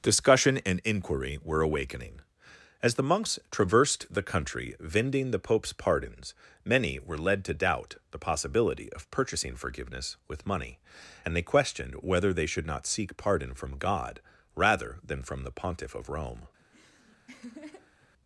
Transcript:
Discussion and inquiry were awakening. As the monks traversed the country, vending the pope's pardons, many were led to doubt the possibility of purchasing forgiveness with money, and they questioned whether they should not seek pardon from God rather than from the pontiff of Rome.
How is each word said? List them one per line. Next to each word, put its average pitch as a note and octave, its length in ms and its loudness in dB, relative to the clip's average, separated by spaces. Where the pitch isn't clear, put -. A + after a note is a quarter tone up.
Discussion C3 600 6
and F#2 180 2
inquiry D2+ 600 -2
were D#2 180 2
awakening. C2+ 600 -2
As A#2+ 140 2
the C3+ 80 0
monks F#3 340 0
traversed A2 600 4
the F#2+ 120 -2
country, B1+ 560 -4
vending B2+ 500 0
the A2 80 0
pope's - 360 0
pardons, - 600 -2
many G#2 320 2
were D2 220 -8
led F#2+ 260 2
to F2+ 80 -2
doubt D#2 440 0
the - 60 -12
possibility D#2+ 760 0
of - 160 -14
purchasing - 460 -4
forgiveness B1 600 -10
with - 200 -10
money, D2+ 340 -4
and E2 100 0
they E2+ 80 2
questioned C2+ 600 2
whether F#2 280 4
they E2+ 140 2
should D#2 220 -4
not C#2+ 180 -6
seek - 320 -4
pardon C#2 380 0
from C2+ 240 -8
God D2 420 -2
rather F2 480 2
than C#2 200 -4
from C2 220 -6
the B1+ 60 -8
pontiff - 440 -6
of A#1+ 160 -10
Rome. B1 360 -6